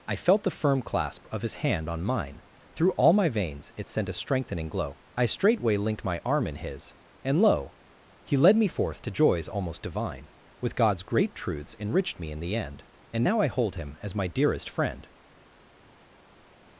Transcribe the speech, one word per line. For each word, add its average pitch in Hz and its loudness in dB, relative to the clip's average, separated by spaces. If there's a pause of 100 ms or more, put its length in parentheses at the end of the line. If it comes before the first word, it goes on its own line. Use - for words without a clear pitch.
I 107 -2
felt 196 4
the 180 0
firm 139 2
clasp - -2
of 107 -4
his 113 -2
hand 87 0
on 82 -4
mine; 92 -2 (320)
Through 175 2
all 139 6
my 196 2
veins 85 -2
it 104 -6
sent 101 0
a 95 -4
strengthening 101 -2
glow. 80 -4 (180)
I 123 2
straightway 120 2
linked 107 -2
my 87 0
arm 131 0
in 73 -4
his, 76 -8 (280)
and 139 2
lo! 82 2 (480)
He - 0
led 170 6
me 220 4
forth 85 -2
to - -6
joys 95 4
almost 92 -4
divine; 82 -6 (280)
With 120 -2
God's 104 2
great 170 0
truths 73 -6
enriched 123 -2
me 80 -6
in 78 -6
the 87 -2
end: 73 -6 (300)
And 113 2
now 208 2
I 160 2
hold 113 -2
him 73 -8
as 95 -8
my 98 -2
dearest 107 0
friend. 85 -4 (1700)